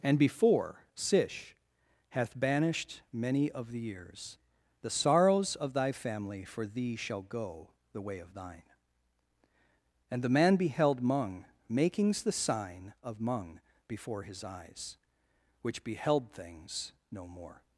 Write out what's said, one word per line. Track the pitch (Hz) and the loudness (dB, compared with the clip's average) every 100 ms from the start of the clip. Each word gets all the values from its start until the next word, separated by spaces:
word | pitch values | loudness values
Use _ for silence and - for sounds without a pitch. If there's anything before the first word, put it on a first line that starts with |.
And | 143 143 | 4 6
before | 139 - 226 151 82 - _ | 4 6 6 6 2 -8 _
Sish | - - 190 98 - - _ _ _ _ _ _ | -8 2 4 2 -6 -14 _ _ _ _ _ _
hath | 131 113 123 | -2 -2 0
banished | 131 143 165 160 - - _ | 2 4 2 0 -6 -14 _
many | 117 120 139 147 | -4 0 2 0
of | 131 117 | -2 -8
the | 120 | -8
years | 113 92 90 - - - _ _ _ _ | -8 -10 -14 -16 -16 -18 _ _ _ _
the | 113 | -6
sorrows | - 147 160 190 196 190 | 0 6 8 8 6 0
of | - 143 | -4 -4
thy | 131 135 | 0 0
family | 127 123 107 98 101 | -2 -4 -4 -6 -8
for | 95 - | -8 -8
thee | 107 113 123 | -6 -4 -4
shall | 113 - 101 | -6 -6 -6
go | 98 117 104 80 80 _ _ | -6 -6 -6 -10 -18 _ _
the | 110 | -10
way | 101 95 | -8 -8
of | 87 | -10
thine." | 98 90 82 _ _ _ _ _ _ _ _ _ _ _ _ _ _ _ | -12 -12 -14 _ _ _ _ _ _ _ _ _ _ _ _ _ _ _
And | 123 | -4
the | 120 | 4
man | 135 175 190 | 6 8 6
beheld | 175 123 147 131 | 4 4 4 4
Mung | 123 139 107 92 - _ - | 0 0 -2 -8 -14 _ -4
makings | 117 170 - 208 202 | 2 2 2 2 2
the | 220 | -2
sign | - - 113 95 90 95 - | -2 -2 -2 -4 -12 -16 -12
of | 120 107 | -12 -4
Mung | 113 123 85 78 _ _ - | -2 -2 -6 -14 _ _ -12
before | 107 - 104 | -10 -8 -8
his | 95 95 | -8 -12
eyes, | 101 92 85 - - - _ _ _ _ _ _ | -12 -12 -16 -14 -14 -16 _ _ _ _ _ _
which | 117 - | -6 -4
beheld | - 110 156 147 117 | -8 -4 2 2 0
things | - 85 82 80 - - _ _ | -14 -14 -14 -12 -10 -10 _ _
no | 101 90 | -12 -12
more. | 87 85 - _ | -14 -16 -18 _